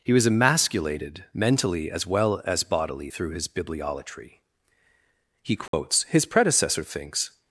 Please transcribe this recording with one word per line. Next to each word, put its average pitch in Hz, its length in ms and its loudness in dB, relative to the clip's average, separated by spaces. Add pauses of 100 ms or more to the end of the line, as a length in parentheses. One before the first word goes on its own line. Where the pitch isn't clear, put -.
He 123 100 2
was 123 120 6
emasculated 95 1080 2
mentally 95 580 0
as 85 160 -6
well 101 380 0
as 90 180 0
bodily 71 480 -4
through 80 220 -6
his 82 180 -8
bibliolatry. 73 920 -8 (1000)
He 113 140 0
quotes; - 460 -2
his 156 220 2
predecessor 170 600 2
thinks. - 480 -6 (200)